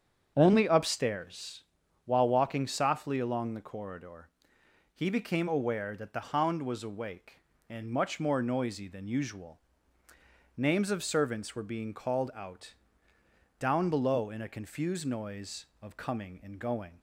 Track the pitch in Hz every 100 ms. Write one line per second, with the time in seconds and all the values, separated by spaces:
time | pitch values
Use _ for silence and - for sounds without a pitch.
0 | _ _ _ 139 165 214 196 160 - -
1 | 120 101 87 - - - _ _ _ _
2 | - 123 123 127 139 143 131 - 139 147
3 | 143 135 120 120 117 110 - 107 101 90
4 | 87 85 82 _ _ _ _ _ _ _
5 | 170 220 - 170 170 156 120 113 101 101
6 | 107 120 - 147 160 165 131 117 113 101
7 | 113 90 - - _ _ _ 113 113 123
8 | 190 - 151 135 120 127 120 101 95 95
9 | 98 127 135 101 85 80 _ _ _ _
10 | - - _ - _ - 139 185 196 196
11 | - 156 139 110 104 120 104 113 110 101
12 | - 127 131 110 95 90 - - _ _
13 | _ _ _ _ _ _ 131 156 180 151
14 | 127 135 104 110 110 110 104 - 165 185
15 | 147 117 104 101 98 - - _ 104 -
16 | - 117 95 90 98 98 120 117 90 85